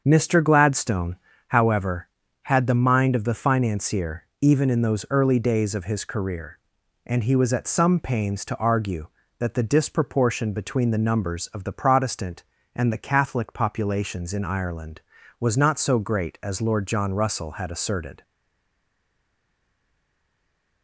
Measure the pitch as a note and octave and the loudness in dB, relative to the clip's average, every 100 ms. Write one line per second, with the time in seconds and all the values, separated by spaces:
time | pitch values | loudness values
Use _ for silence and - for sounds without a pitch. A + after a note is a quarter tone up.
0 | C3+ D#3 - F3 D3+ D3 D3 C3+ - F#2+ | 6 4 4 2 4 6 6 2 -2 -2
1 | E2+ F2+ _ _ _ B2 A2+ G#2+ F#2+ F2 | -2 -8 _ _ _ 2 4 2 0 -6
2 | - _ _ _ - C3 A#2+ A#2+ B2+ B2+ | -8 _ _ _ 0 2 4 2 4 4
3 | C3 B2 G#2+ A2+ C#3 C3 A#2+ G#2 - G#2 | 4 0 -2 -2 0 2 0 -2 -4 -4
4 | E2 D#2+ _ _ C#3+ C#3 C3+ A#2+ A2+ G#2+ | -4 -8 _ _ 4 4 2 2 2 0
5 | - C#3 C3+ B2+ A#2+ A2 G#2 G2+ F2+ G#2 | 0 2 4 2 2 0 0 -4 -4 -6
6 | - A2+ F#2+ E2+ D2+ - _ _ _ _ | -4 -4 -4 -6 -10 -18 _ _ _ _
7 | - A#2+ G#2+ C3 B2 A#2+ - - E3+ F3+ | -4 -2 2 2 2 0 -4 0 2 2
8 | - A#2 G2+ G2+ - A#2+ A2+ A2+ G2+ E2+ | 0 -2 -2 -4 -6 -4 0 0 0 -6
9 | D#2 _ _ _ A#2+ - A2 D3 - - | -8 _ _ _ -4 -2 2 2 2 -4
10 | D3 C#3+ B2 - A2 G2+ - C3+ A#2+ A2 | -2 0 0 0 -4 -4 -4 -2 0 0
11 | A2 A2+ F2 E2+ - G#2 F#2+ - C3+ C3 | 0 0 -2 -6 -8 -8 -8 -2 2 2
12 | B2+ - F#2 E2+ _ _ _ - B2 A2 | 0 -6 -8 -10 _ _ _ -2 -2 -2
13 | - C#3 C#3 B2 A2 - A2 - G2+ G2+ | -2 0 0 -4 -6 -4 -4 -2 -2 -2
14 | G2+ F#2 E2+ G2+ F2+ F#2+ F#2 E2 D#2+ D#2 | -4 -6 -6 -6 -4 -4 -4 -6 -12 -16
15 | _ - - _ A#2 A2+ D3 D3+ - A#2+ | _ -20 -20 _ -2 2 2 0 0 0
16 | G2+ G#2 E2 - G#2 F#2 A2+ G#2+ F#2+ A2 | 0 -2 -2 -6 -8 -4 0 0 0 -2
17 | G2+ G2 G#2+ - D#2+ - F2+ E2+ - F#2+ | -2 0 -2 -4 -8 -8 -8 -6 -4 -4
18 | D2+ - _ _ _ _ _ _ _ _ | -6 -16 _ _ _ _ _ _ _ _
19 | _ _ _ _ _ _ _ _ _ _ | _ _ _ _ _ _ _ _ _ _
20 | _ _ _ _ _ _ _ _ | _ _ _ _ _ _ _ _